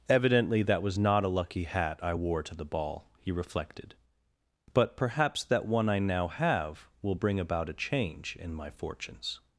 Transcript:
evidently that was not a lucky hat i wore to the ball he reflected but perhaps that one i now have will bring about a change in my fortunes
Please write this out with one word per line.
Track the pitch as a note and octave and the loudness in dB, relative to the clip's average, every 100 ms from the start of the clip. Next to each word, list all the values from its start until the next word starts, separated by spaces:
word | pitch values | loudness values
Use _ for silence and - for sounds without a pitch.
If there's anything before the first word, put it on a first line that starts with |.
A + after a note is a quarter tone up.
| - | 4
evidently | C3 B2 B2 G#2 A2 | 4 6 4 4 2
that | G#2 F#2 | 4 2
was | G2+ F#2+ | 2 2
not | G#2 G2+ | 4 4
a | G2 | 4
lucky | F#2 E2+ F#2 | 0 -2 -4
hat | E2+ F#2 D#2+ D#2 | -2 0 -2 -2
i | F2 | -4
wore | E2+ F2 E2 | -2 0 -2
to | D#2 | -4
the | E2 | -10
ball | D2+ E2 D2+ - - _ | -6 -4 -6 -8 -14 _
he | - | -6
reflected | F2 F2 - D#2 - - - _ _ _ _ _ _ _ | -4 -4 -6 -6 -14 -18 -20 _ _ _ _ _ _ _
but | B2+ A#2 - | 2 2 0
perhaps | B2 D3 D3 - | -4 0 -2 -2
that | - A#2 | 0 0
one | G#2+ A2+ A2 | 2 2 2
i | G2+ | 2
now | G2 F2+ F2 | 2 0 -2
have | - E3+ A2 D#2 D#2+ - _ | -2 0 0 -4 -10 -20 _
will | G2+ | -4
bring | F2+ G#2 G2 | 0 0 0
about | E2 E2+ E2 | 0 -2 -4
a | |
change | D#2 - C#3+ F#2+ E2 - - | -6 -4 -2 -2 -6 -14 -10
in | E2+ | -8
my | D#2+ D2 | -8 -10
fortunes | - D#2+ - - - - - _ | -10 -10 -8 -14 -12 -12 -12 _